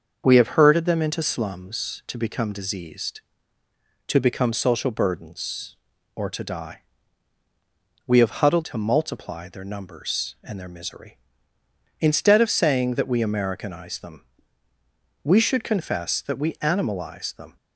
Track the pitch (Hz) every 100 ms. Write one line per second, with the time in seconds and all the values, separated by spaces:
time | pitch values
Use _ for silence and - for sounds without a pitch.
0 | _ _ 135 127 117 - 151 156 165 165
1 | 151 156 156 - 104 95 92 110 - -
2 | - 117 113 - 107 101 92 98 82 87
3 | - - _ _ _ _ _ _ _ _
4 | - 135 123 - 120 113 127 120 - 110
5 | 98 90 82 85 - - - _ _ _
6 | _ - 101 - 101 87 80 - _ _
7 | _ _ _ _ _ _ _ _ _ _
8 | - 123 117 - 147 170 160 117 107 131
9 | - 120 - 82 90 95 95 101 92 80
10 | - - - - - 101 90 87 85 87
11 | 90 _ _ _ _ _ _ _ _ _
12 | 156 151 - 214 226 - 160 131 123 123
13 | 135 120 107 104 95 92 104 85 87 -
14 | 85 80 _ _ _ _ _ _ _ _
15 | _ _ 139 208 - 262 - 202 - 90
16 | 85 - - 127 156 - 151 190 135 95
17 | 80 87 - - 76 _ _